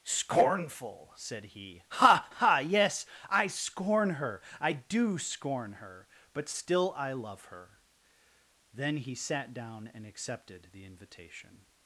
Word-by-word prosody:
"Scornful!" - - 0
said 105 - -10
he. 95 -4 -17
"Ha! - - +8
ha! - - +5
Yes; 200 +4 +2 0.2
I 200 +1 +4
scorn 200 +3 0
her; 145 -4 -6 0.2
I 155 +2 +1
do 200 - -1
scorn 130 -9 -5
her. 95 -1 -18 0.3
But 150 0 -7
still 180 +2 0
I 135 -2 -5
love 105 -7 -11
her." 90 0 -20 0.9
Then 145 +5 -3
he 130 -2 -9
sat 140 0 -5
down 115 -2 -13
and 110 -1 -16
accepted 100 -4 -12
the 95 +1 -20
invitation. 95 -2 -20
130 Hz, 130 wpm, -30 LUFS, 105-165 Hz, 0.9 s, Ha